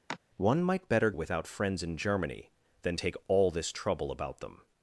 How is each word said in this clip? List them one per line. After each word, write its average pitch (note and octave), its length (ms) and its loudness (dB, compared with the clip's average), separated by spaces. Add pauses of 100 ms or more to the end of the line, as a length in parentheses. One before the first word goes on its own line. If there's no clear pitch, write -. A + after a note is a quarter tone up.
(360)
One A#2 260 4
might F#3 260 -2
better A2 220 4
without E2 360 -2
friends G2 360 -2
in E2 160 -4
Germany E2+ 540 -2 (280)
than F2 160 -2
take E2+ 220 -4 (100)
all F#2+ 240 6
this D#2+ 220 -4
trouble D2+ 400 -2
about C2+ 260 -8
them. G1+ 240 -14 (200)